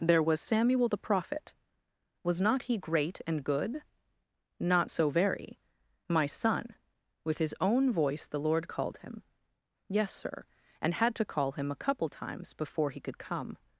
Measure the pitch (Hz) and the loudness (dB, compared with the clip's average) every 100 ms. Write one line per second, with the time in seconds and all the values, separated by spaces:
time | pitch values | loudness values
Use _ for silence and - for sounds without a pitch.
0 | 165 170 160 160 - 220 240 254 240 208 | 6 6 6 2 2 2 4 4 2 0
1 | - 196 - - - _ _ _ _ _ | 2 0 0 -8 -8 _ _ _ _ _
2 | _ _ 175 170 196 254 - 220 - 160 | _ _ -2 2 2 2 0 -2 0 0
3 | 151 - - 156 139 143 208 294 - _ | 0 -4 -2 -2 0 0 -2 -6 -12 _
4 | _ _ _ _ _ _ 175 180 - - | _ _ _ _ _ _ 2 2 2 2
5 | 156 151 190 - - - _ _ _ _ | 2 4 2 0 -8 -18 _ _ _ _
6 | - 165 143 - 226 151 - - _ _ | 0 2 2 0 0 0 -4 -16 _ _
7 | _ _ 160 156 156 - 190 247 269 190 | _ _ -4 -2 -2 0 2 2 2 2
8 | 147 151 - 147 156 160 165 - - - | 0 -2 -6 -2 0 0 -2 -4 -4 -6
9 | - - _ _ _ _ _ _ _ 196 | -12 -14 _ _ _ _ _ _ _ -2
10 | 202 - - - - _ _ _ 160 165 | -2 -6 -10 -10 -14 _ _ _ -2 2
11 | 233 - 214 - 139 147 143 143 - 254 | 0 2 -2 0 0 0 -4 -2 -2 0
12 | 151 - - - - - 151 - 147 131 | -4 -4 -8 -8 -12 -8 -6 -2 -2 -2
13 | - - - 165 127 - _ | -10 -10 -6 -6 -6 -12 _